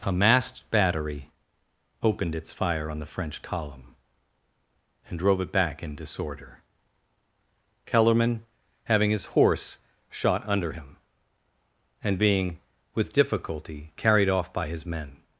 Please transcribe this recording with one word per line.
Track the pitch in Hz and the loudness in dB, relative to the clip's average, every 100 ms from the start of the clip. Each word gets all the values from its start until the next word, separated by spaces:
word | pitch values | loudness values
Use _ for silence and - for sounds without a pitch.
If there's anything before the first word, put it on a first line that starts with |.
A | 104 | 0
masked | 92 104 127 - - _ | 4 6 4 2 -10 _
battery | 110 95 82 76 73 69 _ _ _ _ _ _ _ | 2 2 0 -4 -8 -12 _ _ _ _ _ _ _
opened | 113 101 87 | 0 0 -4
its | 80 - | -4 -8
fire | - 92 80 78 | -4 -2 -2 -4
on | 78 | -6
the | 76 | -8
French | - 80 - | -6 -6 -8
column, | - 87 76 67 67 _ _ _ _ _ _ _ _ _ _ _ - | -6 -6 -6 -12 -20 _ _ _ _ _ _ _ _ _ _ _ -10
and | 87 | 0
drove | 95 95 | 2 2
it | 87 | 2
back | 98 85 73 | 0 0 -2
in | 80 73 | -10 -8
disorder. | 76 - 78 71 - - _ _ _ _ _ _ _ _ _ _ _ _ | -8 -6 -6 -8 -14 -20 _ _ _ _ _ _ _ _ _ _ _ _
Kellerman | - 117 113 117 117 113 - _ _ _ | 0 4 4 4 2 -2 -8 _ _ _
having | - 110 104 | 0 2 2
his | 107 - | 0 0
horse | - 113 80 - - _ _ _ | 4 4 4 -4 -12 _ _ _
shot | - 113 95 107 | -2 0 0 0
under | 101 87 | -2 -2
him, | 78 69 - _ _ _ _ _ _ _ _ _ _ | -6 -12 -20 _ _ _ _ _ _ _ _ _ _
and | 107 95 | -4 2
being | 104 98 92 82 _ _ _ | 4 4 0 -6 _ _ _
with | - 104 | -4 0
difficulty | 139 139 110 - 78 - 76 78 | 2 2 -2 -4 -8 -8 -12 -12
carried | - 113 107 95 | -2 2 4 4
off | 92 87 | 2 -2
by | - 78 | -6 -6
his | 82 | -6
men. | 78 82 73 69 _ | -6 -6 -8 -14 _